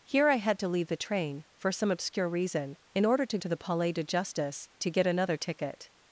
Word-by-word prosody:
Here 285 +2 +5
I 280 - +6
had 215 -3 +1
to 195 - -1
leave 175 -1 0
the 165 - -2
train, 155 -7 -3
for 190 - 0
some 205 +1 +2
obscure 180 +1 0
reason, 170 -5 -2 0.2
in 195 +2 +4
order 260 +5 +4
to 225 -3 -2
to 185 -1 -5
the 170 - 0
Palais 170 0 0
de 165 -1 -2
Justice 155 -4 -2
to 180 - 0
get 185 +2 +3
another 180 -2 +2
ticket. 150 -3 -6
180 Hz, 225 wpm, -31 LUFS, 165-200 Hz, 0.2 s, I